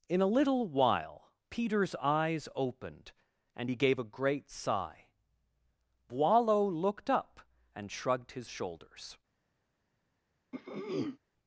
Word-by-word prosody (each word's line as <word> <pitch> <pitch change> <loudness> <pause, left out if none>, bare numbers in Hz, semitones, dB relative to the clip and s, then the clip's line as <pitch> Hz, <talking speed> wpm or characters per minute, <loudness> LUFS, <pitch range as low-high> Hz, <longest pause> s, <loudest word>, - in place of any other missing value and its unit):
In 180 +2 +2
a 190 - +5
little 260 +1 +3
while 135 -6 +1 0.2
Peter's 215 -6 0
eyes 155 +1 0
opened 125 - -6 0.4
and 120 +1 -5
he 130 - -2
gave 130 +1 +3
a 125 - -3
great 135 +5 -2
sigh. - - -4 1.0
Boileau 205 - +5
looked 200 +6 -1
up 260 - 0 0.4
and 100 -2 -11
shrugged 125 +1 -2
his 125 -4 -10
shoulders. 85 -3 -10
145 Hz, 105 wpm, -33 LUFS, 125-205 Hz, 1.0 s, a